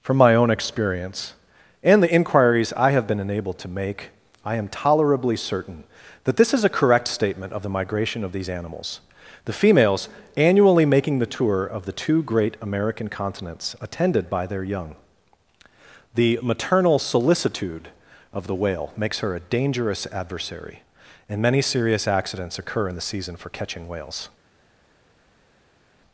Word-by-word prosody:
From 130 - 0
my 125 -3 +9
own 120 +1 +5
experience 95 -4 -3 0.5
and 200 +3 +8
the 170 -1 +4
inquiries 125 -9 +4
I 130 +3 +4
have 130 -4 +2
been 105 -1 -2
enabled 100 -1 -5
to - - -11
make, 95 +2 -7 0.3
I 105 +2 -4
am 110 -3 -4
tolerably 140 -2 +2
certain 90 -6 -7 0.4
that 130 - -1
this 230 +3 +5
is 245 - 0
a 200 - +6
correct 120 -7 +3
statement 95 -4 -3
of 105 - -6
the 105 - -7
migration 105 +4 -3
of 95 - -7
these 95 -1 -7
animals, 85 -3 -9 0.4
the - - -6
females 145 - +4 0.3
annually 175 +1 +6
making 140 0 +3
the 115 - 0
tour 95 -3 -1
of 100 0 -8
the 95 - -6
two 160 +9 0
great 115 -4 0
American 105 +2 -4
continents, 100 -4 -7
attended 180 +2 -1
by 90 -2 -3
their 95 -1 -6
young. 95 -6 -7 1.2
The 120 0 +3
"maternal 160 +7 +2
solicitude" 120 - -1 0.4
of - - -8
the 95 - -3
whale 95 -1 -3
makes 110 0 -3
her 100 -5 -3
a 85 0 -11
dangerous 120 -1 -2
adversary, - - -9 0.5
and 105 +1 -4
many 125 +3 +4
serious 115 -6 0
accidents 95 -3 -3
occur 95 +1 -4
in 90 - -8
the 85 - -10
season 90 -3 -6
for - - -15
catching 85 - -9
whales. 85 -6 -10
110 Hz, 155 wpm, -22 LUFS, 95-130 Hz, 1.2 s, my